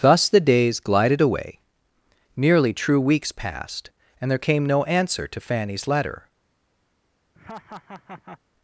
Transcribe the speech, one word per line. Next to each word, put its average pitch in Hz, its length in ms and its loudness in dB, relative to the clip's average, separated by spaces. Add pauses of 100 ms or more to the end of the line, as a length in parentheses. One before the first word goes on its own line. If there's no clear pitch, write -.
Thus 156 280 4
the 208 100 6
days 120 400 2
glided 113 420 2
away. - 380 -2 (760)
Nearly 139 380 2
true 143 260 0
weeks 143 320 0
passed, - 600 -12 (280)
and 131 120 -4
there 131 80 -2
came 147 260 0
no 143 200 0
answer 175 420 -2
to - 120 -12
Fanny's 104 480 -6
letter. 143 400 -4 (2250)